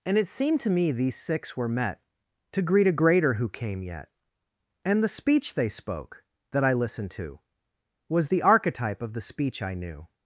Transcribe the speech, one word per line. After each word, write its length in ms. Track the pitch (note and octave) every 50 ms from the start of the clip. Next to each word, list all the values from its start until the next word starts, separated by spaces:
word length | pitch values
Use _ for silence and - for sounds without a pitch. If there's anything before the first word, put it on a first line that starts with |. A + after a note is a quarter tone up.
| _
And 120 | F#3 G3
it 100 | G#3+ G#3
seemed 320 | - - - C4+ D4+ D#4+ D4
to 80 | - A3+
me 220 | F3+ F3 F3 D#3+
these 240 | B2+ A#2 B2+ C3 A#2+
six 400 | - - - D#3+ D#3 - - -
were 120 | C3 A#2+
met 340 | A#2 A#2 B2 B2 G2+ - _ _ _ _ _ _ _ _ _ _ _ -
To 80 | G3
greet 260 | F3+ D#3+ F#3 G3+ G3
a 40 | F#3+
greater 440 | E3 C#3+ D#3+ E3 F3 F#3 D#3+ C#3 A#2+
who 140 | G#2 A#2+ G#2+
came 340 | - - B2 G#2+ G2 F#2+ F#2
yet. 260 | F2+ E2+ D#2 - _ _ _ _ _ _ _ _ _ _ _ _ _ _ _ _
And 200 | F#3 G3+ G#3+ A3
the 40 |
speech 460 | G#3 - - - C#4 D4 D4 - - -
they 160 | D#3 B2 G#2+
spoke, 560 | - - _ - F#2 D2+ B1+ _ - - _ _ _ _ _ _
that 120 | - C#3 C3+
I 100 | C3 B2+
listened 380 | B2 A#2+ A2+ - - G#2 F2+
to, 280 | - - F2 D2+ C#2 - _ _ _ _ _ _ _ _ _ _ _ _ _ _
Was 200 | D#3 F3 D#3+ C#3+
the 120 | F#3+ F3
archetype 600 | - F#3 G#3+ A3 - F3 - - B2 G#2+ G2+ _
of 120 | A#2+ A2 G#2+
the 80 | A#2
speech 400 | - - - - C#3+ C3+ - -
I 120 | G#2+ F#2+ F#2
knew. 340 | F2+ F2 F2 D#2+ D2 D#2 _ _ _ _